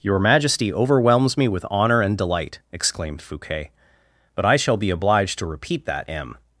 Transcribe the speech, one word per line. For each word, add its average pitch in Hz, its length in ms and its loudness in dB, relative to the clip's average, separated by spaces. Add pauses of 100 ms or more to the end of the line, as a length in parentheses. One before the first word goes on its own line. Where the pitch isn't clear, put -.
"Your 98 180 2
majesty 120 540 2
overwhelms 123 640 4
me 135 100 2
with 95 220 -2
honor 113 320 2
and 101 160 0
delight," 87 420 -4 (120)
exclaimed 78 500 -6
Fouquet, 76 500 -10 (640)
"but 95 100 -2
I 113 100 6
shall 117 220 0
be 101 120 -2
obliged 98 500 0
to 95 60 -6
repeat 80 400 -8
that 71 240 -6
M. 69 280 -10 (220)